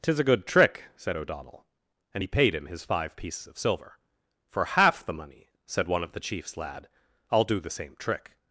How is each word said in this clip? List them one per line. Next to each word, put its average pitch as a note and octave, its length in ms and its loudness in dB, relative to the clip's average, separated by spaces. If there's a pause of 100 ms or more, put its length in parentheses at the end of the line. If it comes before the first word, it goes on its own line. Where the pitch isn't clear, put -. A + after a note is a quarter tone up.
"'Tis D#3 180 0
a D3 40 2
good B2+ 240 4
trick," - 380 6 (120)
said F2 200 -4
O'Donnell; D2 500 -10 (500)
and F#2+ 80 -2
he F#2 60 -4
paid C3+ 260 4
him D2 140 -6
his E2 180 -12
five E2 320 -2
pieces - 300 -10
of - 100 -20
silver. - 400 -4 (500)
"For F#2+ 180 -2
half - 400 4
the - 80 -4
money," D2+ 360 -14 (160)
said F2 220 -2
one F2 160 0
of E2 100 -10
the - 60 -10
chief's - 360 -10
lad, D2 320 -10 (440)
"I'll A2+ 140 6
do G2+ 140 0
the E2+ 120 -8
same D#2 260 -10
trick." - 400 -6 (140)